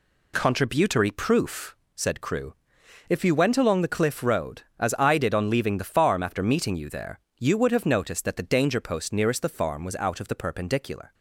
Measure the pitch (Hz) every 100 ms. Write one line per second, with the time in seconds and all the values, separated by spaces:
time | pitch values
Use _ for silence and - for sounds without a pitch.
0 | _ _ _ - 131 127 127 135 202 127
1 | 104 - - 226 117 - - _ _ -
2 | - 78 - 78 69 - _ _ - -
3 | _ 170 185 147 185 247 240 185 170 -
4 | 156 - 123 104 67 - _ - 113 -
5 | 139 156 120 107 104 117 107 101 95 170
6 | 156 92 90 - 98 151 - 87 73 69
7 | 50 - _ _ 120 214 247 233 170 113
8 | 85 82 - - 87 127 143 123 - 82
9 | - 101 107 123 160 - 82 76 87 120
10 | 98 85 104 - 90 - 90 135 - 80
11 | - _